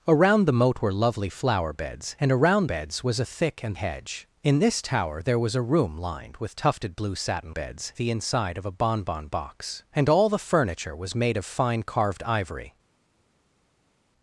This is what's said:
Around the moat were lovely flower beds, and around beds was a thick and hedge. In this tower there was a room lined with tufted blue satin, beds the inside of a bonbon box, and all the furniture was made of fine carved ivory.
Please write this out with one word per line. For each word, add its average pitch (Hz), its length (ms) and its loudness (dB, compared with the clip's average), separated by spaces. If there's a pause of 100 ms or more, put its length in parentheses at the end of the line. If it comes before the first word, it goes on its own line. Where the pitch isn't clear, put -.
Around 190 380 6
the 147 80 4
moat 123 280 4
were 101 120 2
lovely 104 360 0
flower 92 440 -2
beds, 69 480 -10
and 135 100 4
around 165 360 4
beds 80 400 -4
was 123 160 0
a - 140 -4
thick - 280 -2
and 104 160 -6
hedge. - 540 -8 (160)
In 143 180 4
this 226 200 2
tower 82 400 -2
there 120 180 0
was 117 160 0
a 131 60 2
room 117 340 2
lined 87 420 -8
with - 180 -8
tufted 117 420 0
blue 104 180 -4
satin, 82 380 -4
beds 67 460 -8
the 117 120 -2
inside 110 480 -2
of 95 80 -10
a 101 60 -4
bonbon 92 560 -2
box, - 560 -8 (100)
and 143 160 2
all 196 220 6
the 208 80 0
furniture 87 580 0
was 92 180 -8
made 117 220 0
of 95 80 -4
fine 117 380 -2
carved 104 400 -2
ivory. 95 500 -4 (1500)